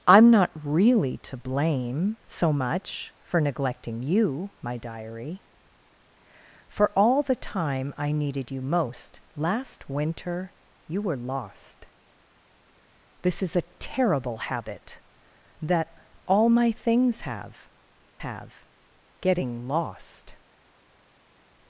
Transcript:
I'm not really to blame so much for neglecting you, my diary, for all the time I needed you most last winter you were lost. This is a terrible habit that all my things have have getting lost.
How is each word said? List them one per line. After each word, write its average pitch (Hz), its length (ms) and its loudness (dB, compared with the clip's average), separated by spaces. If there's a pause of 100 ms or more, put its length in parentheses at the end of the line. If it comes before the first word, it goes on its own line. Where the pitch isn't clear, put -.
I'm 226 240 10
not 208 200 6 (120)
really 151 540 4
to - 200 -10
blame 139 880 -2
so - 260 0
much 139 720 -4
for - 180 -2
neglecting 131 600 -2
you, 170 500 0 (100)
my 123 160 -6
diary, 113 680 -10 (1200)
for - 280 0
all 240 260 4
the 269 140 0
time 143 640 -4
I 147 140 -2
needed 143 380 -2
you 135 120 -6
most 143 600 -4 (140)
last 185 540 -4
winter 165 640 -4 (340)
you 175 140 -4
were 180 160 -2
lost. 123 680 -8 (1400)
This - 220 0
is 180 120 -6
a 180 80 2 (140)
terrible 135 600 0
habit 110 640 -8 (600)
that 165 320 0 (340)
all 208 220 4
my 233 220 4
things 233 500 2
have 104 460 -10 (520)
have 107 440 -12 (580)
getting 123 460 0
lost. 135 680 -6 (1300)